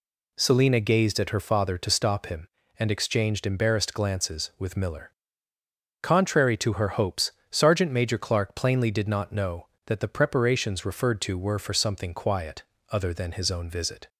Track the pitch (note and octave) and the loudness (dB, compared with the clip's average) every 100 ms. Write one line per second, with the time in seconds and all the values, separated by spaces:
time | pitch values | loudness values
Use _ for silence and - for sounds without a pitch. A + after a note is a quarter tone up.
0 | _ _ _ - - B2+ C3+ A#2+ G#2+ A2+ | _ _ _ -4 2 4 6 4 4 4
1 | A2 - G2+ G2+ - G#2+ F#2+ F2+ - - | 4 0 -2 -2 0 0 0 -4 -2 0
2 | A2 G2+ - D#2+ E2+ _ _ _ A2 G2+ | 0 -2 -4 -10 -10 _ _ _ -2 -2
3 | - A#2+ G#2+ G#2 G2+ F#2+ A2 A2 - - | 0 0 0 0 -2 0 2 2 0 -2
4 | G2+ F#2+ - D#2 - _ F#2+ G2 F#2 D2+ | -2 0 -4 -4 -10 _ -6 -2 -4 -6
5 | - _ _ _ _ _ _ _ _ _ | -14 _ _ _ _ _ _ _ _ _
6 | - E3+ F#3+ D#3 C3 A2 A#2 G2+ G2+ - | 2 4 6 4 4 4 0 0 0 0
7 | G2 - - _ _ - D3+ E3+ F3 B2 | -2 0 -4 _ _ 4 4 4 2 0
8 | B2 G#2+ - G#2+ G2 - B2+ B2+ A#2 G#2 | 0 -2 0 0 0 -2 0 2 2 0
9 | G#2 G#2 G2 G#2 F#2+ E2+ - _ - A2 | 0 -2 -2 -4 -4 -6 -14 _ -6 -4
10 | A2 - D3 C3+ A#2+ B2+ A2 F#2 G2+ - | -4 0 2 2 2 0 -2 -4 -6 -2
11 | B2 G#2+ - F#2 G2 G#2 - G2+ A2 G2 | -2 -2 -4 -4 -2 -4 -2 -2 -2 -4
12 | F2+ E2+ A2 G2 D#2+ - _ _ _ G#2 | -8 -4 -2 -2 -6 -14 _ _ _ -4
13 | F#2 E2+ F2 E2+ F2+ F2 E2+ E2+ E2 - | -2 -4 -6 -4 -4 -4 -6 -6 -6 -8
14 | - | -18